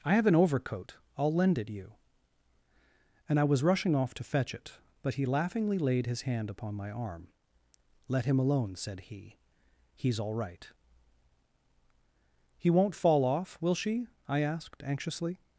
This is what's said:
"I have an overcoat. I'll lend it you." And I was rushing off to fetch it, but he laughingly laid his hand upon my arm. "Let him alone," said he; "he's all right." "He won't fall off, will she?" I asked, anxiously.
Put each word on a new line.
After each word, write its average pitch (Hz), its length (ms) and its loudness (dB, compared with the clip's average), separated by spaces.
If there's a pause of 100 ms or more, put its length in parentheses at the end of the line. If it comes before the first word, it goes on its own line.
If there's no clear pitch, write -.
"I 156 120 4
have 226 100 2
an 196 100 6
overcoat. 139 600 2 (200)
I'll 151 160 0
lend 180 240 4
it 107 120 -4
you." 104 240 -12 (1300)
And 147 120 4
I 147 40 4
was 143 200 2
rushing 180 320 2
off 131 200 -2
to - 80 -10
fetch - 300 -2
it, - 200 -16 (280)
but 135 140 -4
he 135 100 -2
laughingly 180 520 -2
laid 127 280 0
his 120 160 -4
hand 113 280 -2
upon 104 260 -8
my 101 140 -6
arm. 98 400 -8 (760)
"Let 127 180 0
him 131 140 2
alone," 131 360 0
said 95 260 -10
he; 98 360 -16 (580)
"he's 117 240 -2
all 110 160 -4
right." 95 340 -8 (1900)
"He 175 120 2
won't 185 260 4
fall 151 280 4
off, 147 380 -2
will 175 140 2
she?" 226 320 -4 (200)
I 143 120 0
asked, 151 440 -4
anxiously. 165 560 -4 (180)